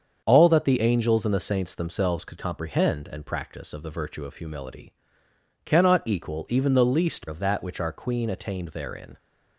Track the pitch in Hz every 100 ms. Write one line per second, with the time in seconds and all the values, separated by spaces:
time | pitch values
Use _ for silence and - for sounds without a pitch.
0 | _ _ - 131 170 156 - 127 117 120
1 | 113 113 107 98 - 98 90 - 85 -
2 | 92 85 - - 92 82 78 - 180 76
3 | 73 76 76 73 - - - 76 80 80
4 | 76 - 71 - 80 76 65 64 - _
5 | _ _ _ _ _ _ - 156 185 180
6 | - 92 - 78 - 127 139 131 123 139
7 | 175 - - 80 98 101 92 - 82 -
8 | - 123 117 92 - 95 82 80 69 50
9 | - - _ _ _